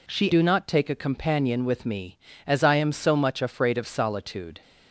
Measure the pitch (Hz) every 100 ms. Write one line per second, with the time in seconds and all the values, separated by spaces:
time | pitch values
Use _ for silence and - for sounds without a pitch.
0 | - - 196 170 170 190 - 156 143 143
1 | 139 131 160 151 131 120 123 123 120 101
2 | 92 - - - - 139 151 147 151 147
3 | 165 147 135 - 123 - 123 120 110 -
4 | 113 101 - 98 85 80 _ _ _